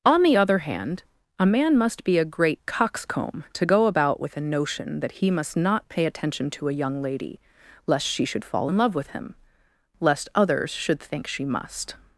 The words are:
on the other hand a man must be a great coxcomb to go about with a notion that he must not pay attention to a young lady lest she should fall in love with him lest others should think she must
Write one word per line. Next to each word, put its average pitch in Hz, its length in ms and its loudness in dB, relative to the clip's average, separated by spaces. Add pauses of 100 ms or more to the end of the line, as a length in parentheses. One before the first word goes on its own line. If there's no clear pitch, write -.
on 330 200 6
the 320 120 6
other 196 240 4
hand 143 440 -6 (340)
a 185 80 4
man 269 320 4
must 226 260 0
be 180 140 2
a 160 80 2
great 160 400 0
coxcomb - 800 -4 (100)
to - 120 0
go 202 200 4
about 151 340 2
with 139 160 -8
a 147 60 -6
notion 147 580 -4
that - 140 -4
he 190 160 0
must 165 260 -2
not 190 340 0
pay 170 160 0
attention 147 460 -4
to - 180 -6
a 139 40 -2
young 139 280 -4
lady 135 380 -6 (480)
lest 147 180 2
she - 200 -2
should - 200 -6
fall - 260 -2
in 185 80 0
love 220 180 2
with - 140 -4
him - 260 -12 (680)
lest - 340 2
others 180 360 2
should - 300 -2
think - 260 -8
she - 180 -6
must - 520 -6 (200)